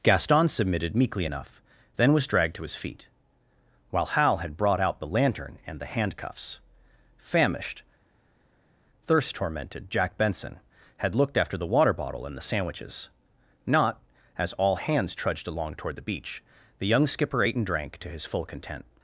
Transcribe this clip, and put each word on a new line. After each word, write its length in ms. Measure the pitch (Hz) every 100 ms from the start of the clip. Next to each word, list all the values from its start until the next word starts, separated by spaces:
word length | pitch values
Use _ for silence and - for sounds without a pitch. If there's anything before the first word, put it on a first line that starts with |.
Gaston 440 | - 95 - 151 165
submitted 480 | - 95 85 85
meekly 300 | 101 127 101
enough, 360 | 80 71 - - _ _ _ -
then 160 | 123
was 140 | 151 135
dragged 280 | 95 82
to 80 | 80
his 140 | 80 -
feet. 320 | 80 - - _ _ _ _ _ _ _ _
While 140 | 92
Hal 320 | 80 156 147 95
had 200 | 82 78
brought 220 | 104 92
out 220 | 95 -
the 60 | 76
lantern 520 | 104 135 - 69 - -
and 140 | 76
the 40 |
handcuffs, 760 | - 117 104 - - - - - _ _ _ _ _ _
famished, 680 | - 175 123 71 - - _ _ _ _ _ _ _ _ _ _ _ _
thirst 320 | - 160 - -
tormented 560 | 87 76 67 - 92
Jack 260 | 107 92 -
Benson 420 | 107 92 - - _ _ - -
had 180 | 98 107
looked 220 | 139 -
after 200 | 85 90
the 100 | 85
water 260 | 123 143
bottle 320 | 78 67 65 67
and 100 | 67
the 60 |
sandwiches. 680 | - 107 87 - - - - _ _ _ _ _ -
Not, 340 | 151 113 - _ _ _ -
as 180 | 90
all 240 | - 98 95
hands 360 | - 151 90
trudged 340 | - 104 80 -
along 280 | 82 78 73
toward 200 | 82 73
the 60 |
beach 400 | - 85 - - _ - _ _
the 80 | 101
young 180 | 117 147
skipper 380 | - 147 127
ate 160 | 104
and 100 | 123
drank 320 | 95 80 73 -
to 120 | 87
his 160 | 80
full 180 | - 92
content. 420 | 80 73 - 76 - _